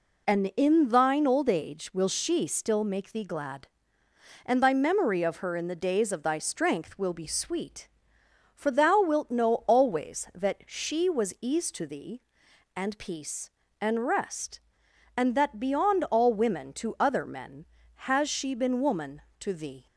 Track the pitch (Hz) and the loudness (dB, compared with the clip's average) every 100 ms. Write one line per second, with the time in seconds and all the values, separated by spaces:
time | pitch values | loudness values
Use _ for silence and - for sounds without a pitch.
0 | _ _ - 202 190 - 285 320 269 247 | _ _ 0 0 0 2 6 6 6 6
1 | 262 285 285 262 254 175 135 151 - 185 | 4 4 4 4 2 0 -2 -12 -8 0
2 | 190 - - 339 165 - - 214 214 196 | 0 0 -2 -2 0 -4 0 0 0 -4
3 | 196 220 185 170 143 135 - _ _ _ | -6 -10 -6 -8 -8 -12 -16 _ _ _
4 | _ _ - - - 254 262 269 285 403 | _ _ -20 -18 -2 4 4 4 2 2
5 | 294 180 165 160 185 170 175 175 185 185 | 2 2 -2 -2 -6 -4 -6 -4 0 0
6 | 220 175 156 156 - - 330 190 - - | 0 -2 -2 -2 -6 -2 0 0 -6 -6
7 | 190 170 156 - - 330 196 - - _ | -4 -4 -6 -6 -4 -6 -6 -14 -20 _
8 | _ _ _ _ _ _ 285 247 302 415 | _ _ _ _ _ _ 0 4 4 4
9 | 359 302 - 240 226 233 - 240 269 160 | 4 2 0 0 2 2 4 6 6 0
10 | - - - 180 196 - - - - 302 | -6 -12 -14 -4 -4 -4 -10 -10 -6 0
11 | 359 294 196 - 240 320 - - 156 143 | 0 0 -4 -4 -2 -2 -2 -8 -8 -8
12 | 156 240 _ _ _ _ _ - 196 208 | -12 -14 _ _ _ _ _ -6 -6 -6
13 | - 165 147 - - _ _ _ 208 226 | -10 -10 -8 -10 -12 _ _ _ -2 -2
14 | 254 381 - - - - _ _ _ _ | 0 -2 -2 -10 -12 -14 _ _ _ _
15 | _ - 254 240 285 214 262 277 392 392 | _ -2 0 2 0 -2 -4 0 2 2
16 | - 226 240 202 233 160 135 - 226 - | 2 4 4 4 0 0 -8 -8 -8 0
17 | 254 226 - 131 123 139 170 _ - _ | 0 0 -6 -12 -14 -16 -20 _ -20 _
18 | - 269 294 - 269 247 254 247 285 185 | -2 0 0 -2 -4 -2 -2 0 0 -2
19 | 143 147 _ _ 208 175 151 131 _ | -6 -14 _ _ -8 -6 -8 -12 _